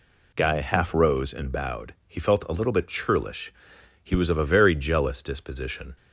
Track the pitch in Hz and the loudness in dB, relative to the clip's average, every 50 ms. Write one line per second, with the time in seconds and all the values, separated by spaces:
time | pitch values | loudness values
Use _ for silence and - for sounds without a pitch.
0 | _ _ _ _ _ _ _ - 80 78 78 76 71 - - 90 85 - - 80 | _ _ _ _ _ _ _ 0 0 2 2 0 -2 0 0 0 0 2 4 4
1 | 82 78 69 65 67 67 - 65 71 67 67 71 69 64 60 57 57 - - _ | 4 4 4 0 -2 -4 -6 -6 -6 -6 -4 -4 -4 -6 -8 -8 -10 -14 -18 _
2 | _ _ - - 78 - 101 101 - - 82 85 113 - 98 90 85 - - - | _ _ -10 -4 2 2 2 2 0 -6 -4 -2 -2 0 0 -2 -2 -2 -6 -4
3 | - - 104 73 52 50 - - - - _ - - - - - - - _ _ | 0 0 0 0 0 -4 -10 -10 -12 -12 _ -20 -20 -20 -20 -20 -20 -20 _ _
4 | _ - 95 90 87 82 85 78 78 69 90 104 107 98 85 73 67 76 80 78 | _ 0 2 2 2 2 2 0 2 4 6 6 6 6 4 2 0 0 2 2
5 | 71 65 62 - - - 67 - - - 71 67 64 64 - - - 67 67 _ | 0 0 -4 -6 -6 -6 -8 -8 -8 -10 -8 -8 -6 -6 -6 -8 -10 -14 -16 _
6 | _ _ | _ _